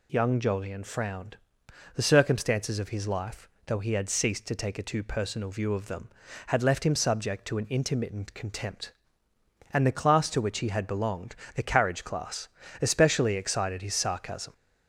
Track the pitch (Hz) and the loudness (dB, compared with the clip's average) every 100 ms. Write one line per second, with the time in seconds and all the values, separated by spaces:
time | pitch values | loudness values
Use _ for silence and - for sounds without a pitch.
0 | _ 131 120 127 113 98 98 98 98 - | _ 2 4 4 2 0 -2 -8 -8 -4
1 | 107 95 95 - _ _ - - - - | -4 -4 -10 -18 _ _ -20 -20 -8 -2
2 | - 147 139 127 - 107 101 104 104 107 | 8 8 8 2 2 0 -2 -4 -4 -4
3 | 101 95 95 - - _ - 107 110 107 | -2 -2 -4 -10 -20 _ -4 -2 0 -2
4 | 98 - 117 98 - 117 104 95 - 110 | 0 0 0 -2 -4 -4 -4 -6 -6 -6
5 | 104 - 101 110 98 101 107 101 98 92 | -4 -4 -4 -4 -6 -2 -2 -2 -4 -10
6 | - - - - - 127 127 139 160 147 | -10 -20 -18 -16 0 2 4 4 2 2
7 | 131 110 107 98 - 110 107 131 131 131 | 2 0 -2 -6 -4 -4 0 -2 0 -2
8 | 113 101 98 - 107 - 107 - - _ | -2 -4 -8 -8 -8 -6 -8 -8 -16 _
9 | _ _ _ _ _ _ - 143 131 - | _ _ _ _ _ _ -4 2 2 4
10 | 147 156 151 139 104 - 117 104 98 98 | 6 6 4 0 0 -2 -2 -2 -2 -2
11 | 110 90 - - - - - 131 101 90 | -2 -2 -10 -16 -8 -6 2 4 4 -2
12 | - 90 - - - _ - - 139 - | -6 -8 -6 -10 -12 _ -20 -2 0 6
13 | 160 - 117 98 - - 95 92 101 - | 6 6 2 0 -2 -2 -2 -4 -4 -2
14 | - 90 - - - _ _ _ | -2 -4 -8 -10 -12 _ _ _